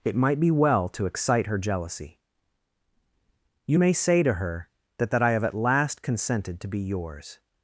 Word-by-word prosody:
It - - -2
might 135 +4 +2
be 170 +1 +4
well 145 - +3
to 100 - -5
excite 115 +4 0
her 105 -1 -2
jealousy. 90 -6 -6 1.5
You 150 +4 +2
may 180 +1 +5
say 175 0 +3
to 130 -7 +2
her 85 -1 -7 0.3
that 120 - -2
that 120 -1 +2
I 120 -1 +4
have 110 0 0
at 110 - -1
last 130 +7 +1
consented 105 - -3
to 100 - -9
be 105 +1 -5
yours. 85 -7 -8
110 Hz, 180 wpm, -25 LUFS, 95-135 Hz, 1.5 s, may